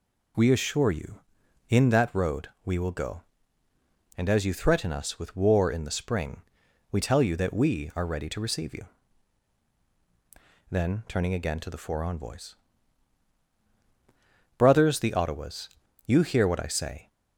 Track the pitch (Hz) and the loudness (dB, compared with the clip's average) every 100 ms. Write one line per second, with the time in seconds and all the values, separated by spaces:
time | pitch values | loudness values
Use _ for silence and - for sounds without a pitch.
0 | _ _ _ - 117 131 - 147 127 76 | _ _ _ 2 4 4 0 0 0 0
1 | - - _ _ _ _ _ 117 131 113 | -8 -16 _ _ _ _ _ 4 6 4
2 | 117 95 87 73 - _ - 90 90 87 | 2 0 0 -2 -8 _ -4 -2 -2 -4
3 | 65 - _ _ _ _ _ _ _ _ | -6 -8 _ _ _ _ _ _ _ _
4 | _ - 90 107 98 87 - 165 87 73 | _ -4 0 2 0 0 2 2 0 -6
5 | - - - 95 98 107 90 82 73 - | -8 -10 -12 0 4 4 2 -2 -6 -8
6 | - 113 71 - _ _ _ _ _ 101 | -4 -6 -4 -12 _ _ _ _ _ -4
7 | - 135 113 82 92 98 151 90 78 85 | 2 2 2 0 -2 0 0 0 -6 -6
8 | 87 76 78 - 113 - 156 - - _ | -4 -4 -6 -8 -6 -6 -8 -12 -16 _
9 | _ _ _ _ _ _ _ _ _ _ | _ _ _ _ _ _ _ _ _ _
10 | _ _ _ - _ _ _ 92 85 104 | _ _ _ -20 _ _ _ -2 -2 -4
11 | - 95 90 92 82 78 87 - - 78 | -4 -2 -2 -2 -4 -6 -8 -12 -8 -4
12 | 82 85 60 58 - _ _ _ _ _ | -4 -6 -10 -14 -18 _ _ _ _ _
13 | _ _ _ _ _ _ _ _ _ _ | _ _ _ _ _ _ _ _ _ _
14 | _ _ _ _ _ _ 123 139 156 135 | _ _ _ _ _ _ 6 6 4 2
15 | 117 90 85 73 71 - - _ _ _ | 0 0 -2 -4 -10 -12 -16 _ _ _
16 | - 135 170 127 98 87 - - 69 65 | 2 2 4 2 2 0 -4 -6 -6 -12
17 | _ _ _ | _ _ _